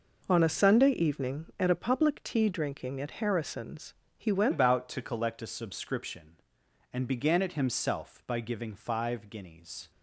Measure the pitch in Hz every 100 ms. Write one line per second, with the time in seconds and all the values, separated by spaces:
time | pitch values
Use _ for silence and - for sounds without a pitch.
0 | _ _ - 175 160 - 196 220 277 -
1 | 160 143 131 143 160 - 180 175 - 254
2 | 302 285 - 226 220 175 147 139 131 135
3 | 147 - 208 185 - 131 123 143 - _
4 | _ _ - 190 226 151 127 127 - -
5 | - 113 113 - 113 - 110 - - 123
6 | - 87 78 85 _ _ _ _ _ 127
7 | 123 123 147 170 190 147 131 - - 90
8 | 78 - - 120 113 110 113 101 - 113
9 | 120 120 101 104 92 82 85 - - _